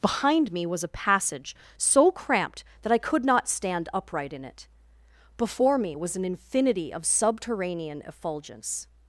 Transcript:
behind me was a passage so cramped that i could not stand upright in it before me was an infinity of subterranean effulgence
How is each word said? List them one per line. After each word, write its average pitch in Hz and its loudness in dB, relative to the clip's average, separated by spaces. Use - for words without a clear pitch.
behind 285 2
me 175 -4
was 170 -4
a 170 -8
passage - -2
so 311 6
cramped - -2
that 220 0
i 233 6
could 254 0
not 254 2
stand 175 -4
upright 151 -6
in 135 -12
it - -18
before 254 2
me 185 -2
was 170 -6
an 185 -2
infinity 185 0
of 160 -10
subterranean 180 -2
effulgence 151 -8